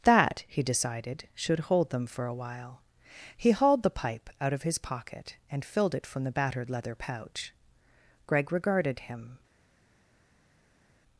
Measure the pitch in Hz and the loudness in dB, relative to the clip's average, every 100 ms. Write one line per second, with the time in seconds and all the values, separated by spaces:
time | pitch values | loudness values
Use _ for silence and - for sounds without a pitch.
0 | - 233 147 - - - 131 123 123 117 | 8 8 6 0 -6 -2 0 0 -2 -4
1 | 120 131 - - - 165 156 180 156 127 | -8 -12 -14 -8 -2 -2 2 2 2 -2
2 | 120 - 123 123 120 123 123 123 _ _ | -4 -6 -6 -6 -10 -12 -14 -18 _ _
3 | - - - - 233 214 277 277 208 - | -20 -20 -20 2 4 6 6 6 4 0
4 | 123 113 - - 139 135 165 160 - 123 | -6 -6 -12 -4 -2 0 -2 -4 -6 -8
5 | - - - - _ 143 - 208 202 135 | -8 -16 -16 -18 _ -8 -2 0 2 0
6 | - 135 131 135 135 123 120 123 117 113 | -6 -4 -2 0 -2 -2 -6 -6 -6 -8
7 | - 120 - - - _ _ _ _ _ | -8 -8 -10 -12 -12 _ _ _ _ _
8 | _ _ - 147 143 175 208 190 147 123 | _ _ 0 0 0 -2 0 2 0 -4
9 | - 120 117 123 _ _ _ _ _ _ | -10 -14 -14 -20 _ _ _ _ _ _
10 | _ _ _ _ _ _ _ _ _ _ | _ _ _ _ _ _ _ _ _ _
11 | _ | _